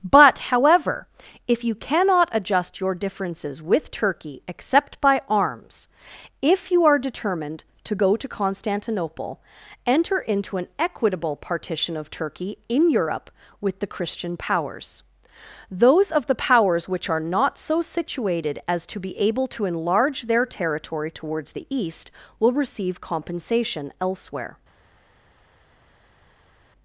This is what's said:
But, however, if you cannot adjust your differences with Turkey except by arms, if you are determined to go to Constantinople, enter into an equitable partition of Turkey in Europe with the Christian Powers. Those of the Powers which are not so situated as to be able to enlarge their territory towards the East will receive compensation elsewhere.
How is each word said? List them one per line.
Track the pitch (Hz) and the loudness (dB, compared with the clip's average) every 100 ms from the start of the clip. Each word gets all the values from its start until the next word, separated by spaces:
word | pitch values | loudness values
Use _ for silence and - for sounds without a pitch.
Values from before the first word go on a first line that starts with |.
But, | 185 277 285 - - | 6 8 8 6 -2
however, | 247 285 339 202 - - _ - - - | 2 6 4 2 -6 -10 _ -20 -14 -2
if | 233 | 0
you | 233 | 0
cannot | 226 - 311 392 359 339 | -4 -2 2 4 4 4
adjust | 220 180 185 180 - | 0 0 0 0 -4
your | 190 | -4
differences | 175 196 - 185 165 147 143 | -2 -6 -4 -6 -4 -6 -8
with | 156 254 - | 2 2 2
Turkey | - 208 - 151 135 - | -2 -2 -2 -10 -12 -14
except | - - 269 - - | -10 2 2 2 0
by | 277 269 - | 2 2 2
arms, | 214 165 113 - - - _ - - - _ | 0 0 -2 -10 -10 -10 _ -20 -20 -20 _
if | 277 370 - | 2 2 2
you | 349 | 4
are | 320 285 | 4 4
determined | 254 - 208 175 147 160 _ _ | 0 -4 -4 -2 -4 -8 _ _
to | - | -6
go | 190 190 | 0 2
to | 214 262 | 2 -2
Constantinople, | - 196 196 220 202 220 214 165 - 113 - _ - - - | -2 -2 -2 -4 -4 -2 -4 -4 -6 -10 -12 _ -20 -20 -6
enter | - 285 339 381 | 2 2 2 -2
into | - 202 196 185 | 0 -2 -2 -6
an | 180 - | -6 -4
equitable | 359 - 220 180 160 | -6 0 -2 0 -4
partition | 143 - 165 - 165 - 160 | -6 -6 -6 -4 -6 -4 -6
of | 151 | -8
Turkey | - 156 - 185 - _ | -6 -8 -6 -8 -8 _
in | 247 339 | 2 4
Europe | 240 160 113 - _ - _ | 4 0 -4 -8 _ -20 _
with | 202 - | -4 -4
the | 202 | -8
Christian | - 170 - 170 175 | -6 -6 -6 -6 -8
Powers. | - 185 143 - - - _ _ _ - - - - | -2 -2 -2 -8 -12 -12 _ _ _ -20 -20 -20 -14
Those | 180 240 330 403 | 4 6 6 4
of | 302 - | 0 0
the | |
Powers | 254 - 247 196 170 175 | -2 4 4 6 2 -2
which | 180 - | -6 -2
are | 160 | -2
not | 160 185 277 - | 0 0 0 -2
so | - 320 | -2 -2
situated | 330 - 320 - 208 170 151 143 - | 0 -4 -4 -4 -2 -2 -2 -4 -2
as | 175 - | -4 -4
to | 202 | -8
be | 185 - | -8 0
able | 202 226 262 | 0 2 -4
to | - | -2
enlarge | 196 170 165 190 277 269 | -2 -2 2 2 2 -2
their | 226 226 | 0 0
territory | 247 - 170 151 - 156 156 | 0 -2 -2 -2 -4 -6 -6
towards | - 156 156 147 | -8 -6 -6 -6
the | - - | -12 -6
East | 269 165 - - - - _ | -4 -4 -6 -10 -14 -20 _
will | 220 | 2
receive | 254 269 - 185 180 | 2 -2 -2 -4 -4
compensation | - 165 156 175 - 233 226 160 143 - | -6 -6 -4 -8 -2 -2 0 -6 -8 -4
elsewhere. | 185 190 - 139 117 - _ _ _ _ _ _ _ _ _ _ _ _ _ _ _ _ _ _ _ _ _ _ | -4 -4 -8 -8 -10 -14 _ _ _ _ _ _ _ _ _ _ _ _ _ _ _ _ _ _ _ _ _ _